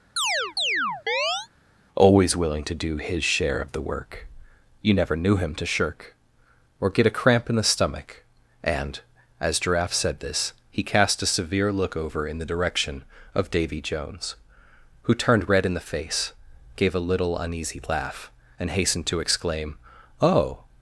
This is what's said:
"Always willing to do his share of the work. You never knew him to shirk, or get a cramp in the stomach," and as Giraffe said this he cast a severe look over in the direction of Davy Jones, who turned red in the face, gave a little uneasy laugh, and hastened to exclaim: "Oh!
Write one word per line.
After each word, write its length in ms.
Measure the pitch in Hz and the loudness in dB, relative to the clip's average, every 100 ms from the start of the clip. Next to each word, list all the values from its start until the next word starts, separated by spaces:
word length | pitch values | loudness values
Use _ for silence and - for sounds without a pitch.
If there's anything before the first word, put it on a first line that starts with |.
| _ 1077 - 640 427 - - 1077 - 807 440 508 622 762 855 _ _ _ _ - | _ -4 -2 -2 -2 -2 0 0 -2 -4 -2 0 0 -2 -8 _ _ _ _ 4
"Always 400 | 98 98 87 87 | 8 8 4 0
willing 280 | 82 76 | -2 -2
to 100 | 73 | -6
do 240 | 78 82 78 | -6 -4 -4
his 260 | - 87 | -4 -2
share 340 | - - 76 67 | -2 0 0 -2
of 140 | 69 | -4
the 100 | - | -6
work. 460 | 69 67 - - - - - - _ _ | -6 -8 -10 -16 -14 -18 -20 -20 _ _
You 140 | 107 | 2
never 220 | 98 85 82 | 2 2 0
knew 200 | 92 101 | 2 2
him 180 | 82 78 | 0 -4
to 100 | - | -4
shirk, 500 | - 82 - - _ _ _ _ _ _ _ | 0 -2 -2 -20 _ _ _ _ _ _ _
or 80 | 98 | 0
get 180 | 107 107 | 4 4
a 100 | - | 4
cramp 340 | 127 120 - | 6 6 4
in 60 | 117 | 0
the 80 | |
stomach," 600 | 104 - 85 - - - _ _ _ _ | 0 2 0 -2 -12 -20 _ _ _ _
and 380 | - 73 71 71 - _ _ _ | -2 -2 -4 -8 -18 _ _ _
as 180 | 80 82 | -2 0
Giraffe 340 | 90 87 87 | 0 0 0
said 280 | - 87 80 | 0 -2 -4
this 320 | - - - - _ | -6 -4 -6 -8 _
he 140 | - | -6
cast 360 | 98 104 98 - | 2 4 4 2
a 60 | 98 | 0
severe 460 | - 82 95 104 | -2 0 0 0
look 240 | 98 90 80 | 0 -2 -2
over 320 | 78 78 76 | -4 -4 -4
in 100 | 80 | -6
the 80 | |
direction 600 | 80 85 87 - - 69 - - - | -4 -2 0 0 -4 -6 -14 -20 -4
of 160 | - - | -2 0
Davy 300 | 87 80 76 | 0 0 -4
Jones, 560 | - 80 71 - - - - - - - - - | -6 -6 -6 -8 -10 -12 -20 -20 -20 -20 -20 -6
who 100 | - | 0
turned 340 | 117 - 113 85 | 2 4 4 6
red 160 | 98 | 4
in 80 | 95 | 4
the 80 | 85 | -2
face, 540 | - 78 78 - - - - - - - | -4 -6 -4 -4 -4 -10 -20 -20 -20 0
gave 180 | 95 | 2
a 160 | 90 87 | 2 0
little 280 | 92 90 85 | 0 0 -2
uneasy 420 | 85 85 78 82 - | -4 -6 -8 -8 -4
laugh, 420 | 78 67 - - - - - | -4 -4 -10 -16 -20 -20 -6
and 120 | 90 | -4
hastened 340 | 95 87 87 78 | 0 0 -2 -2
to 140 | 85 | -2
exclaim: 580 | 78 - 87 78 76 76 - - - - | 0 -2 -2 -4 -6 -10 -20 -20 -20 0
"Oh! 440 | 151 - 65 - - - | 4 4 2 -4 -16 -20